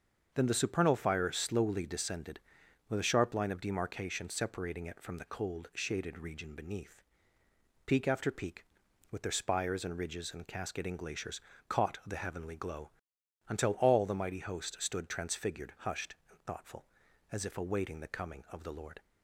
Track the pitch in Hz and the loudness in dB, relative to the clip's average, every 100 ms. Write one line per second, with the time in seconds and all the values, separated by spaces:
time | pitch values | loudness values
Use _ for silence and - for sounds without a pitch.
0 | _ _ _ - 127 117 123 - 170 127 | _ _ _ 2 4 4 4 6 6 8
1 | 104 95 90 - - 117 110 98 82 85 | 6 4 4 0 2 4 4 2 -2 -2
2 | - 87 78 73 _ - - _ _ 104 | -2 -4 -6 -12 _ -20 -20 _ _ 0
3 | 98 120 117 110 104 92 101 95 90 - | 6 6 6 4 0 0 0 0 0 -2
4 | 95 - 90 - 113 - 87 87 85 - | -4 -4 -6 -4 -4 -2 -4 -4 -6 -8
5 | - 85 - - 101 85 85 - - 101 | -8 -8 -8 -4 -4 -4 -8 -8 -2 -2
6 | 87 87 82 78 82 73 80 98 73 - | -4 -8 -10 -8 -10 -10 -6 -8 -8 -20
7 | _ _ _ _ _ _ _ _ - 135 | _ _ _ _ _ _ _ _ 2 4
8 | 131 131 143 - 92 - _ _ _ _ | 4 2 0 -2 -8 -8 _ _ _ _
9 | _ - 104 - - 92 92 92 90 85 | _ -4 -2 0 2 2 2 -2 -2 -4
10 | 87 87 82 80 87 92 90 - 90 90 | -4 -4 -8 -8 -8 -6 -6 -4 -4 -4
11 | 82 76 - - - - _ - 104 - | -6 -6 -8 -10 -14 -20 _ 2 2 0
12 | - 92 92 82 80 80 90 76 76 _ | -8 -6 -4 -6 -8 -6 -6 -6 -10 _
13 | _ _ _ _ - 107 113 101 127 123 | _ _ _ _ -6 2 2 6 8 8
14 | 101 98 92 92 - 90 - - - 98 | 6 0 -2 -4 -6 -6 -6 -6 -4 -2
15 | 82 - 82 - 104 76 69 - - - | -4 -4 -4 -2 -2 -4 -12 -6 -4 -4
16 | - - _ - - 90 - - _ _ | -8 -12 _ -12 -8 -8 -10 -16 _ _
17 | _ _ _ 104 95 - 90 101 92 78 | _ _ _ -6 -4 -4 0 2 0 -4
18 | 78 - 87 71 - 85 82 76 78 78 | -8 -6 -6 -6 -12 -8 -8 -8 -10 -14
19 | _ _ | _ _